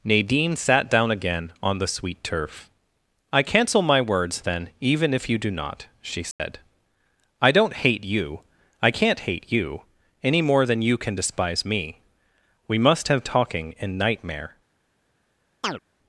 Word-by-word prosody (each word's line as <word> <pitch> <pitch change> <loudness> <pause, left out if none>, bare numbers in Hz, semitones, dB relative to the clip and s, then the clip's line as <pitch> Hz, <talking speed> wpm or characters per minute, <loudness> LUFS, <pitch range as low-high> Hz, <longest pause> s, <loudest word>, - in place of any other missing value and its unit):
Nadine 125 +10 +3
sat 135 -2 +3
down 115 -1 +4
again 85 -5 -3
on 95 0 -1
the 95 0 -3
sweet 90 0 -5
turf. - - -6 0.6
"I 140 0 +5
cancel 220 - +3
my 140 -5 +5
words, 90 -7 -1
then, 85 0 -4
even 150 +3 +2
if 130 -1 -3
you 115 - +2
do 110 -1 -4
not," 85 -5 -8 0.2
she - - -7
said. - - -8 0.8
"I - - +7
don't 210 -5 +3
hate 110 -5 +4
you. 95 -7 -4 0.4
I - - +7
can't - - +1
hate - - -5
you, - - -2 0.4
any 155 +6 +3
more 140 -3 +4
than 120 -2 0
you 120 +2 +2
can 115 -3 -5
despise 90 -2 -1
me. 100 -6 -4 0.7
We 110 0 +1
must 155 +7 +4
have 140 -4 +2
talking 85 -10 -1
in 95 -2 -6
nightmare." 85 -8 -3
110 Hz, 155 wpm, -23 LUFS, 95-135 Hz, 0.8 s, I